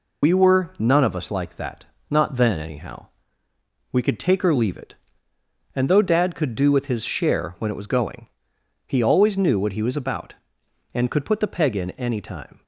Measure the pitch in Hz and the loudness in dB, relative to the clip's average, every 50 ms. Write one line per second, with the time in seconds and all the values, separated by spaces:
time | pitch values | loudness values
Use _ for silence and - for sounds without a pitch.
0 | _ _ _ _ - 160 180 190 185 185 185 185 180 - - - 107 117 135 147 | _ _ _ _ 2 2 4 6 6 6 6 4 2 -2 -6 -2 2 4 4 4
1 | 135 107 87 90 - - 107 92 90 - _ - 82 71 - - - _ _ _ | 4 2 0 -4 -6 -4 -4 -4 -4 -6 _ -8 -8 -8 -8 -12 -20 _ _ _
2 | _ _ 143 151 156 - 143 123 123 117 98 78 78 80 78 71 80 71 57 - | _ _ 0 0 2 0 2 2 2 2 2 -2 -4 -8 -10 -12 -12 -12 -14 -14
3 | - _ _ _ _ _ _ _ _ _ _ _ _ _ _ _ _ _ - 127 | -16 _ _ _ _ _ _ _ _ _ _ _ _ _ _ _ _ _ -4 0
4 | 123 - 120 - - 180 185 185 - 180 156 123 117 101 - - - _ - _ | 0 0 -4 -2 0 0 2 2 2 2 2 2 2 0 -2 -6 -14 _ -20 _
5 | _ _ _ _ _ _ _ _ _ _ _ _ _ _ _ 135 131 143 185 202 | _ _ _ _ _ _ _ _ _ _ _ _ _ _ _ -2 0 4 4 2
6 | 202 170 165 170 175 185 - - 156 131 113 113 139 147 143 135 - - 123 113 | 4 4 2 0 0 -2 -2 -4 -4 -4 0 2 2 4 4 2 2 0 -4 -4
7 | - - - - 170 156 113 80 76 85 90 _ 117 107 95 69 104 - 127 127 | -4 -6 -6 -2 0 0 0 0 -2 -6 -6 _ -4 -4 -4 -6 -6 -2 -2 -2
8 | 110 73 - - - _ _ _ _ _ _ _ _ _ _ _ _ _ - 127 | -2 -2 -6 -14 -18 _ _ _ _ _ _ _ _ _ _ _ _ _ 0 2
9 | 113 117 147 180 208 214 196 190 196 170 113 95 98 107 92 107 107 123 131 147 | 2 4 4 4 4 2 2 0 0 2 2 0 0 -2 -2 -2 -2 -2 -2 -4
10 | 123 131 113 85 - - - _ _ _ _ _ _ _ _ _ _ _ _ 127 | -4 -4 -6 -6 -10 -14 -20 _ _ _ _ _ _ _ _ _ _ _ _ -2
11 | 123 123 - 147 139 - 214 - 214 196 - - 165 135 101 98 90 87 - - | -2 0 -2 -4 0 0 -2 -2 -2 -6 -2 -2 -2 0 0 -2 -4 -4 -6 -4
12 | 127 120 117 104 - - 98 78 65 - - _ _ | -4 -4 -4 -4 -6 -8 -10 -10 -10 -14 -20 _ _